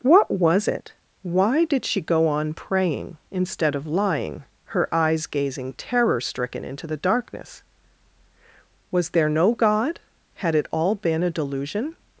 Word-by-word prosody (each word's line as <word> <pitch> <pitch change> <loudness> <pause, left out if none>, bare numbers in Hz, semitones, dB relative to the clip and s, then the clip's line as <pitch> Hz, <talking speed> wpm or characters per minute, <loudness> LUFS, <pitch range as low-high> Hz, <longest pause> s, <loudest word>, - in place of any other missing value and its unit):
What 340 +11 +7
was 185 +2 +3
it! - - -3 0.3
Why 195 - +3
did 285 -5 0
she 195 - 0
go 160 0 +3
on 155 0 -1
praying, 180 -1 -2
instead 180 -5 -1
of 140 +1 -5
lying, 160 - -1 0.3
her - - +1
eyes 160 -1 +2
gazing 135 -2 -3
terror 240 - +1
stricken 125 0 -4
into 140 +4 -9
the 155 - -3
darkness. 185 - -2 1.3
Was 175 -2 0
there 165 -3 +3
no 160 +8 +4
God? 225 +7 +2 0.4
Had 165 -5 -1
it 150 - +3
all 180 +7 +1
been 170 -5 0
a 180 - +2
delusion? 155 - -4
170 Hz, 150 wpm, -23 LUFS, 155-205 Hz, 1.3 s, What